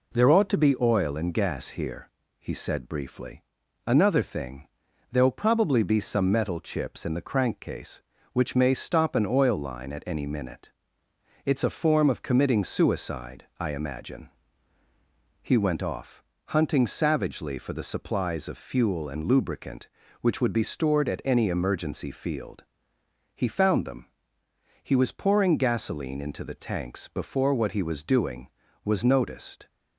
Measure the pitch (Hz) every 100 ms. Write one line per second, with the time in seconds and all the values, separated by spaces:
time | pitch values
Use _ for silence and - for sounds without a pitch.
0 | _ 120 123 170 202 170 143 131 120 110
1 | 78 73 87 85 98 69 - - 71 62
2 | - _ _ _ - 78 - 73 62 76
3 | 67 - 64 58 _ _ _ _ - 131
4 | 202 160 101 82 64 69 - _ _ _
5 | _ 127 131 - 214 226 185 127 95 110
6 | - 104 95 110 107 85 - - 65 -
7 | 85 82 - 131 127 - - 62 - -
8 | _ _ _ 123 127 127 127 131 - 165
9 | 160 123 101 127 135 92 69 62 65 73
10 | - 78 71 76 64 60 - _ _ _
11 | _ _ _ _ - 135 123 - 160 156
12 | 147 113 - 123 139 110 92 - 156 82
13 | - 67 62 64 _ _ 82 73 76 60
14 | 58 62 71 _ _ _ _ _ _ _
15 | _ _ _ _ - 123 101 82 90 62
16 | - - _ _ - 156 156 143 120 -
17 | 151 151 92 - 78 67 - 76 73 90
18 | - 104 90 82 80 71 - 127 110 87
19 | 73 73 80 131 92 76 71 58 - _
20 | _ _ 117 - 120 95 107 - 156 151
21 | 135 92 135 123 107 87 92 92 78 73
22 | 73 - 90 71 58 55 _ _ _ _
23 | _ _ _ _ 120 - 190 143 71 60
24 | - _ _ _ _ _ _ _ - 131
25 | 127 - 196 208 190 139 127 117 - 78
26 | 65 69 73 73 71 73 - 92 62 -
27 | - - 85 135 135 135 107 104 82 76
28 | - 131 76 62 65 _ _ _ 104 101
29 | 120 135 120 - - - - _ _